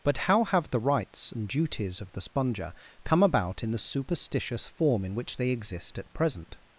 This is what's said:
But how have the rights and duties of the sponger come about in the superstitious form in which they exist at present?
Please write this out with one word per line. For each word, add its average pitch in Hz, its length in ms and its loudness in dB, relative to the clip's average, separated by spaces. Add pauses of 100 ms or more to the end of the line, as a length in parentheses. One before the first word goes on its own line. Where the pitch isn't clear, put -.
But 143 160 0
how 214 260 4
have 175 260 2
the 123 80 2
rights 120 520 0
and 110 160 -4
duties 107 540 -2
of - 120 -12
the - 80 -6
sponger 107 520 -2 (300)
come 160 180 4
about 104 420 2
in 110 100 -2
the 113 60 0
superstitious - 880 -2
form 127 380 0
in 95 100 -4
which 120 220 0
they 127 140 0
exist 107 480 -4
at - 160 -12
present? - 460 -4 (180)